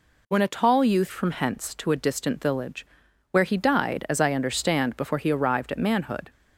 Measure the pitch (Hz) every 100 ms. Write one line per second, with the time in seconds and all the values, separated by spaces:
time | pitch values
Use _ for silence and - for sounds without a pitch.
0 | _ _ _ 202 208 - 233 262 254 190
1 | 185 - 180 - 131 - - - - 147
2 | 143 - 147 - 147 135 127 - - _
3 | _ _ _ 185 185 196 262 285 - -
4 | - 147 147 139 131 - - 156 131 -
5 | 147 147 156 147 135 127 - - 196 220
6 | - - - _ _